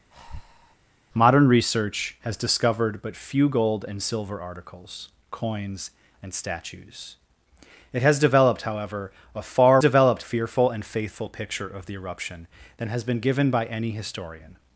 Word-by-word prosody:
Modern 125 Hz, +5 st, +7 dB
research 115 Hz, -4 st, +1 dB
has -, -, -7 dB
discovered 115 Hz, -2 st, 0 dB
but 110 Hz, -, -10 dB
few 140 Hz, +1 st, +1 dB
gold 110 Hz, -5 st, 0 dB
and 100 Hz, -1 st, -9 dB
silver 105 Hz, 0 st, -5 dB
articles, 90 Hz, 0 st, -14 dB, 0.2 s
coins, 100 Hz, -6 st, -7 dB, 0.3 s
and -, -, -13 dB
statues. -, -, -9 dB, 0.8 s
It 125 Hz, -, -3 dB
has 145 Hz, +1 st, +5 dB
developed 135 Hz, -4 st, +5 dB
however, 105 Hz, -3 st, -7 dB, 0.2 s
a -, -, -7 dB
far 130 Hz, +1 st, +6 dB
developed 135 Hz, -3 st, +5 dB
fearful 120 Hz, +2 st, -1 dB
and 110 Hz, -3 st, -8 dB
faithful 110 Hz, -3 st, -7 dB
picture -, -, -7 dB
of 95 Hz, -2 st, -14 dB
the 100 Hz, -, -11 dB
eruption 90 Hz, -3 st, -10 dB, 0.3 s
than 115 Hz, -, -6 dB
has 120 Hz, +2 st, -5 dB
been 120 Hz, 0 st, -2 dB
given 135 Hz, +3 st, +1 dB
by 120 Hz, -2 st, 0 dB
any 115 Hz, 0 st, -5 dB
historian. 95 Hz, -7 st, -11 dB
115 Hz, 140 wpm, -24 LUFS, 100-125 Hz, 0.8 s, Modern